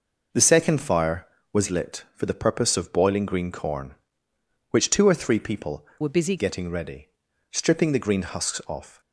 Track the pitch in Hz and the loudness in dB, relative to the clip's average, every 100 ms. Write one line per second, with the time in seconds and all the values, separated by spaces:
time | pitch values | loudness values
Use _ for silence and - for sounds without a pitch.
0 | _ _ _ 123 - 165 165 151 - 85 | _ _ _ 2 6 6 4 -2 2 2
1 | 80 85 - _ _ 104 95 87 - - | 2 -2 -10 _ _ -2 0 -2 -4 -12
2 | - _ 98 - - - 120 - 85 87 | -18 _ -6 0 0 2 0 0 -2 2
3 | 95 101 98 90 90 - 80 71 67 - | 2 2 -2 -4 -4 -6 -6 -6 -8 -18
4 | _ _ _ _ _ _ _ 120 - - | _ _ _ _ _ _ _ 0 2 4
5 | 202 165 - 110 - 104 - 73 _ _ | 4 4 0 -2 -2 -8 -8 -10 _ _
6 | 147 160 160 190 95 - 87 85 80 - | -2 -2 -2 -2 -2 -4 -6 -6 -8 -14
7 | - _ _ _ _ - - 165 160 135 | -18 _ _ _ _ -2 2 2 2 0
8 | 101 98 90 85 - - - 73 - - | 0 -2 -2 -6 -6 -6 -8 -10 -10 -20
9 | _ | _